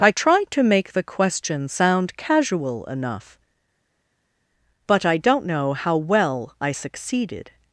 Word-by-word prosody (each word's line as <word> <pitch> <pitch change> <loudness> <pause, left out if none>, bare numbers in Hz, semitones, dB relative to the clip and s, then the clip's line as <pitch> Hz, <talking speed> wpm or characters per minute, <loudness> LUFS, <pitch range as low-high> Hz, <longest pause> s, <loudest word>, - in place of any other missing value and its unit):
I 205 - +10
tried 350 - +3
to 275 - +1
make 200 -5 +3
the 185 - 0
question 165 -8 -2
sound 180 +4 +1
casual 180 - 0
enough, 125 -6 -8 1.5
but 200 -2 +3
I 165 -1 +3
don't 255 - +2
know 140 -5 -2
how 165 +3 -1
well 155 - 0
I 140 0 -1
succeeded. 225 - -6
180 Hz, 130 wpm, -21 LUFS, 140-210 Hz, 1.5 s, I